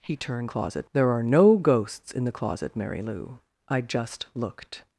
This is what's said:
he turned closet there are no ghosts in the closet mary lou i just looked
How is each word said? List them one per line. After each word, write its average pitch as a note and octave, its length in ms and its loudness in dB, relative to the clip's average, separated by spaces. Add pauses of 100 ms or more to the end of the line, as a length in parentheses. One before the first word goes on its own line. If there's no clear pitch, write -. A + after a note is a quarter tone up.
he D3+ 160 -6
turned A#2+ 340 -6
closet - 460 -6
there C3 180 4
are A#2+ 120 0
no F3+ 340 6
ghosts B2+ 540 0
in B2 140 -4
the B2 80 -4
closet - 420 -6
mary G2+ 280 -6
lou A2+ 360 -10 (280)
i C3 140 0
just A#2+ 540 -6
looked - 500 -8 (140)